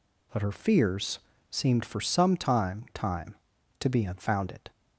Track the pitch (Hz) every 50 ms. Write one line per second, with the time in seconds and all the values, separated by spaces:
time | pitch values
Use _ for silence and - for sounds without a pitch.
0 | _ _ _ _ _ _ - 110 101 104 - - - - 226 180 113 92 92 98
1 | - - - - _ _ _ _ _ _ - - - 135 123 117 - - - 104
2 | - - - 175 180 185 185 - - - 127 113 98 90 95 107 120 - _ -
3 | - 101 87 85 78 - 104 _ _ _ _ _ _ _ _ _ - 139 127 120
4 | 107 95 90 - - - 107 98 98 87 82 - _ - _ _ _ _ _